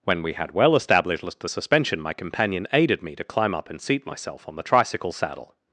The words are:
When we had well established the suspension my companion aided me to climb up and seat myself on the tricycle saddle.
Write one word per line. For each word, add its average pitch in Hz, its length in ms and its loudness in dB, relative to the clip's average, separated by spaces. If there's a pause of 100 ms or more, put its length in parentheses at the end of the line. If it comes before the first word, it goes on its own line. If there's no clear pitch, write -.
When 85 200 0
we 82 100 -4
had 76 200 -6
well 135 220 6
established 90 640 2
the 85 80 -6
suspension 120 520 0
my 78 140 -6
companion 95 580 -2
aided 143 320 2
me 76 140 -10
to - 80 -8
climb 107 280 0
up 78 160 -6
and 80 120 -12
seat 139 240 -2
myself - 420 -10
on 78 80 -14
the 78 80 -8
tricycle - 480 2
saddle. 69 440 -6 (180)